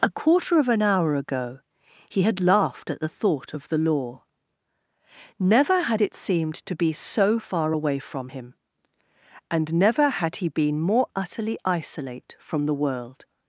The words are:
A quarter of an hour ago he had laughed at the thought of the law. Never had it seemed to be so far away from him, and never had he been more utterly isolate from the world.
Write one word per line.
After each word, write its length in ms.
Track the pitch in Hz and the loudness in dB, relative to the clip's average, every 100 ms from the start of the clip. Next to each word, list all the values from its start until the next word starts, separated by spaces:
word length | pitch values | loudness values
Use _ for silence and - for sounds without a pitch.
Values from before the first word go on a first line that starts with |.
A 60 | 220 | 0
quarter 480 | - - 349 - 339 | 2 2 4 4 2
of 100 | 247 | 2
an 140 | 220 | 2
hour 340 | 208 190 160 | 2 2 2
ago 440 | 147 135 131 123 131 _ _ _ - _ | 0 -2 -4 -4 -10 _ _ _ -20 _
he 140 | 190 | 0
had 180 | 190 185 | 0 2
laughed 480 | 180 208 151 - - | 4 4 2 -4 -8
at 100 | - | -4
the 80 | 156 | -6
thought 460 | _ 208 143 - | _ 0 0 -4
of 160 | 151 - | -12 -4
the 80 | 156 | -2
law. 460 | 160 147 123 127 _ _ _ _ _ _ _ _ _ - - _ | 0 0 -4 -10 _ _ _ _ _ _ _ _ _ -20 -20 _
Never 460 | 185 226 294 370 | 2 4 4 2
had 180 | 294 220 | 2 0
it 140 | 214 | 0
seemed 400 | - - 175 160 | -2 -2 0 0
to 200 | 156 - | -6 -8
be 180 | 165 165 | -2 -2
so 440 | 151 - - 202 226 | -2 -4 0 2 2
far 360 | - 180 156 | -2 -2 0
away 260 | 160 151 139 | 0 -2 -4
from 320 | - 143 127 | -6 -10 -8
him, 280 | 135 123 - _ _ _ _ _ _ _ - _ | -12 -14 -20 _ _ _ _ _ _ _ -20 _
and 220 | 165 156 | -2 2
never 360 | 170 196 233 285 | 4 4 4 0
had 280 | - 165 - | 0 -4 -2
he 120 | 170 | -4
been 320 | - 151 151 | 0 0 0
more 260 | 170 226 254 | 2 2 0
utterly 420 | - 185 - 220 226 | -4 -6 -6 -6 -4
isolate 680 | 190 170 - - 135 123 - - | -2 -2 -4 -8 -8 -10 -16 -20
from 260 | - 156 147 | -6 -2 0
the 80 | |
world. 500 | 143 143 127 120 131 - _ | 0 -2 -4 -8 -16 -20 _